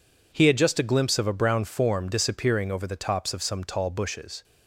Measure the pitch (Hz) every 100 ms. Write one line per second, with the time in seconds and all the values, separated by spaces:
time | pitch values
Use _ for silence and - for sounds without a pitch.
0 | _ _ _ - 156 127 160 - 117 131
1 | 135 - 107 101 113 113 107 - 123 98
2 | 92 110 - 110 127 110 98 95 98 95
3 | - 98 - 95 - 98 90 - 92 90
4 | 98 - - - _ _